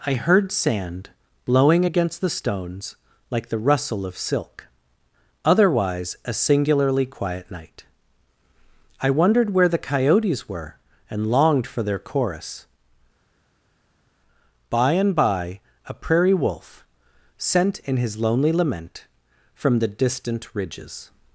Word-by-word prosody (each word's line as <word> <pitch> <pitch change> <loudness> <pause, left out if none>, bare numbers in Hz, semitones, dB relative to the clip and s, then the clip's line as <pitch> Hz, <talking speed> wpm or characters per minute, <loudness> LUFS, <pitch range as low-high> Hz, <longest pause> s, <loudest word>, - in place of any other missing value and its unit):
I 140 -1 0
heard 185 +9 +3
sand 95 - -2 0.4
blowing 145 +8 +5
against 170 -1 0
the 185 - 0
stones 95 - -5 0.3
like 115 0 -4
the 115 - -2
rustle 115 -5 0
of 90 -1 -9
silk. - - -5 0.7
Otherwise 120 - +3
a 115 - -5
singularly 140 +2 +2
quiet 90 -9 -8
night. 85 -4 -14 1.2
I 135 - +1
wondered 200 - +3
where 185 -1 +5
the 170 -1 0
coyotes 145 - +1
were - - -9 0.4
and 105 0 -3
longed 135 +1 +3
for 115 - -5
their 100 -2 -3
chorus. 110 - -5 2.1
By 125 +5 +2
and 195 +2 +2
by 95 - 0 0.3
a - - -9
prairie 175 +4 +3
wolf 175 - -4 0.5
sent 190 +2 +1
in 135 -1 -3
his 115 -4 -2
lonely 120 +8 +1
lament 140 - -3 0.5
from 120 -2 +1
the 115 - +1
distant 120 +1 -3
ridges. 95 -6 -9
130 Hz, 120 wpm, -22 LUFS, 105-165 Hz, 2.1 s, blowing